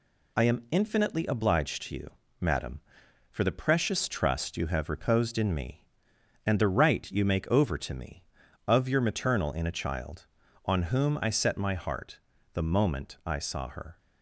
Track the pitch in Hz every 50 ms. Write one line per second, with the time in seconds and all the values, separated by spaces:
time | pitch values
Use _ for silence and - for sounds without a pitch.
0 | _ _ _ _ _ _ _ 117 117 120 120 120 - - - 185 214 214 - 220
1 | 208 - - 165 165 - - 113 107 107 85 82 76 - - - - - - 64
2 | - 71 - _ _ _ _ _ 90 85 71 64 - 60 65 - _ _ - -
3 | - _ _ _ _ _ _ - 98 92 - - - - 160 170 - - 190 -
4 | - - - - - 69 65 - - - - - 90 78 87 80 76 - 76 -
5 | - - 113 117 117 113 - 113 107 104 85 73 65 60 - _ _ _ _ _
6 | _ _ _ _ _ _ _ _ _ 110 107 95 - 98 92 110 151 160 113 -
7 | - - 95 101 101 101 98 95 - - 110 139 151 110 80 69 - - 67 64
8 | 60 - - - _ _ _ _ - _ _ _ _ - 110 131 127 131 131 135
9 | 123 110 - - - 127 123 107 78 73 71 80 82 85 85 - - 73 67 64
10 | 65 71 76 - - _ _ _ _ _ _ - _ - 95 92 87 82 117 131
11 | 143 147 147 - - 110 104 - - 117 - - 98 98 95 85 - - 67 -
12 | - - - - _ _ _ _ _ _ _ 85 80 80 85 101 107 90 71 67
13 | 69 - - - _ 85 76 71 - - - 73 64 64 - - - 78 85 _
14 | _ _ _ _